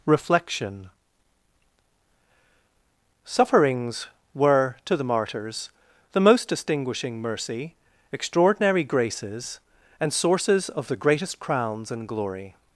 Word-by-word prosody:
Reflection. 150 - +1 2.3
Sufferings 130 - +2 0.3
were 135 -2 +3
to - - +1
the 140 - -4
martyrs 110 -2 -4 0.4
the 195 - +2
most 225 +4 +7
distinguishing 135 -7 -4
mercy, 115 - -6 0.4
extraordinary 190 +1 +3
graces, 115 -4 -4 0.4
and 155 -1 -1
sources 190 +3 +2
of 150 -6 -7
the - - -3
greatest 150 +5 0
crowns 110 -3 -4
and 115 -2 -8
glory. 95 -4 -7
135 Hz, 95 wpm, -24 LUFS, 110-170 Hz, 2.3 s, most